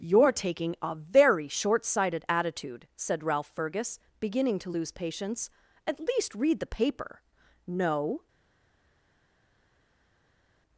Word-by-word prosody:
"You're 205 +11 +8
taking 170 -6 -3
a 160 0 -3
very 160 - +6
short 210 +10 +1
sighted 180 -6 +1
attitude," 165 -7 -2
said 155 - -3
Ralph 150 -2 -1
Fergus, 195 +9 -4 0.2
beginning 225 +1 0
to 180 - -9
lose 165 -3 -3
patience. 195 +6 -5 0.4
"At 310 -1 -3
least 455 - -1
read 300 +9 +1
the - - -4
paper." 235 +6 -3 0.5
"No." 180 - -1
180 Hz, 110 wpm, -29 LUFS, 160-230 Hz, 0.5 s, You're